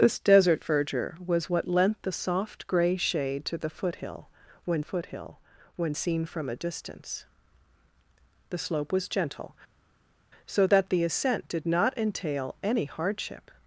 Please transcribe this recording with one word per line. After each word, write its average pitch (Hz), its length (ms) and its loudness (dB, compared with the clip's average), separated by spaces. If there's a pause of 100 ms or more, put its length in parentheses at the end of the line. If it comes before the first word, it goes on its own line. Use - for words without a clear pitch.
This - 160 4
desert 185 460 6
verdure 143 600 0
was 170 240 0
what 175 200 0
lent 180 340 2
the 190 100 -4
soft 185 540 -4
gray 180 320 2
shade 139 480 -2
to 165 120 -4
the 160 120 -4
foothill 123 600 -6 (360)
when 170 160 0
foothill 120 600 -6 (360)
when 165 160 -2
seen 165 320 0
from 151 240 -6
a 123 80 -4
distance. - 720 -10 (1200)
The 175 100 -4
slope 151 360 -2
was 185 160 -2
gentle, - 440 -4 (920)
so - 220 4
that 190 240 4
the 170 140 2
ascent 220 420 -2
did 165 200 -4
not 175 300 2
entail 151 680 -2
any 160 220 0
hardship. - 680 -6 (160)